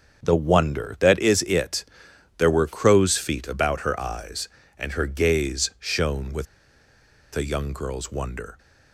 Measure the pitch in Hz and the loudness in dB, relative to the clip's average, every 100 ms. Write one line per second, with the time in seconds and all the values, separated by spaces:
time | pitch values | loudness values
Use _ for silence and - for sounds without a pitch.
0 | _ _ - 85 76 87 78 65 58 - | _ _ 0 2 4 4 4 -4 -8 2
1 | 87 98 110 98 - 90 - - - - | 4 6 4 2 2 -2 -2 -10 -12 -20
2 | - - _ - 82 80 78 - 110 101 | -20 -20 _ 0 2 4 0 2 6 6
3 | 95 - - 69 69 69 73 69 76 - | 4 0 -4 -6 -6 -2 -2 0 -4 -4
4 | 62 57 - - - _ _ - 69 71 | -6 -8 -10 -12 -12 _ _ -12 -8 -4
5 | 73 69 82 80 69 65 - _ - - | -4 0 2 2 0 -4 -6 _ -6 -2
6 | 78 69 67 71 73 _ _ _ _ _ | -2 -2 -6 -8 -10 _ _ _ _ _
7 | _ _ _ 73 71 73 71 67 67 65 | _ _ _ -6 -4 -4 -6 -6 -6 -8
8 | - 69 65 62 52 - _ _ _ | -8 -8 -8 -8 -14 -18 _ _ _